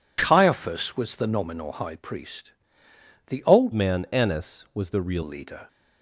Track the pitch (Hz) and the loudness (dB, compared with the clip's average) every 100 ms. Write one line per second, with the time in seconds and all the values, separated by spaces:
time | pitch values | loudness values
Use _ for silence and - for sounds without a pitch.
0 | _ - - 165 190 127 - 85 - - | _ -6 4 6 6 2 -6 -6 -6 -6
1 | 113 - 110 110 85 82 76 - 90 80 | -6 -4 -2 -2 -4 -8 -10 -8 -10 -10
2 | - 101 - - - _ _ _ _ _ | -12 -12 -12 -16 -18 _ _ _ _ _
3 | - _ _ 131 - 208 254 110 95 90 | -20 _ _ -2 6 6 6 0 2 0
4 | - 127 110 80 - - - 104 95 101 | -2 0 2 0 -6 -14 -10 -6 -4 -2
5 | 90 87 78 71 67 - - _ _ _ | -2 -4 -4 -10 -14 -16 -18 _ _ _